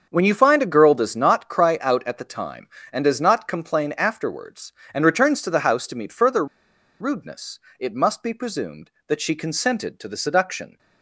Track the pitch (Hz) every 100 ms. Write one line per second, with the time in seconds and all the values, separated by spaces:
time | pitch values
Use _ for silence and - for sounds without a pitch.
0 | _ 170 196 208 269 302 226 151 151 131
1 | 107 113 143 226 - - 170 165 131 127
2 | 120 120 131 - 80 60 - - - 127
3 | 139 123 170 226 - 175 160 156 147 -
4 | 196 220 127 73 50 - - _ - -
5 | 160 160 285 277 - 165 143 120 - 123
6 | 101 - 247 233 143 _ _ _ _ _
7 | 247 233 - - - - _ _ 123 113
8 | 180 - 233 233 240 160 92 76 - _
9 | _ 151 - 156 160 156 254 233 90 -
10 | 101 101 147 175 185 - 95 _ _ _